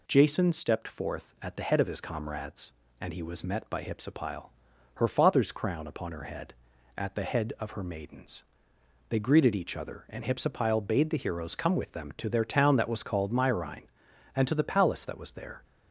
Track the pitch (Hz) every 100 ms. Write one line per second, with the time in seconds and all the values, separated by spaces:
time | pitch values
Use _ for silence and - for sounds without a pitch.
0 | - 135 147 - 180 160 - 113 - -
1 | 90 82 - _ 92 - - 151 113 78
2 | - 80 76 73 71 - - _ _ _
3 | 92 87 82 85 92 101 - 82 98 87
4 | - - 80 73 - _ _ _ _ -
5 | 113 - 170 151 104 - - 82 78 -
6 | 85 78 - 80 80 - _ _ _ -
7 | 98 - 92 123 110 - 107 - 90 82
8 | 76 80 - - _ _ _ _ _ _
9 | _ 110 107 151 135 98 85 80 76 -
10 | - 113 107 127 - - 113 110 98 113
11 | 156 - 101 85 82 - 185 175 - -
12 | 76 - 110 117 117 143 143 131 107 113
13 | - 101 98 123 131 101 73 71 - _
14 | _ _ - - 135 151 147 196 165 87
15 | - 92 - - 71 - _ _ _